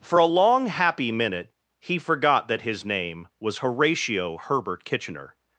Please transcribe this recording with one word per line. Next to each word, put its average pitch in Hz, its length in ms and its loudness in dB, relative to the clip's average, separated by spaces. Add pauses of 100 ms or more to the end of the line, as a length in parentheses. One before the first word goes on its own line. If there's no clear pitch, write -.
For - 180 2
a 170 80 8
long, 220 420 4
happy 156 440 0
minute 104 400 -2 (260)
he 180 200 -4
forgot 151 500 2
that 110 140 -2
his 104 220 -4
name 87 440 -4 (120)
was 107 180 -4
Horatio 120 800 0
Herbert 98 460 -4
Kitchener. - 520 -8 (220)